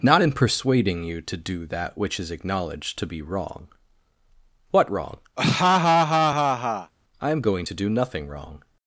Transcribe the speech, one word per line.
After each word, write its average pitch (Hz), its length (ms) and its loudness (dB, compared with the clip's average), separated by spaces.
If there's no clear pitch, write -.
"Not 160 200 6
in 156 80 4
persuading 117 720 2
you 85 180 -6
to - 160 -8
do 85 300 -6
that 85 280 -6
which - 240 -4
is 85 120 -6
acknowledged 85 680 -4
to - 80 -4
be 78 160 -10
wrong." 82 460 -6
"What 185 200 4
wrong? 92 300 -6
I 139 80 0
am 156 120 0
going 92 240 2
to 90 100 -8
do 98 160 -2
nothing 110 400 -2
wrong." 71 340 -14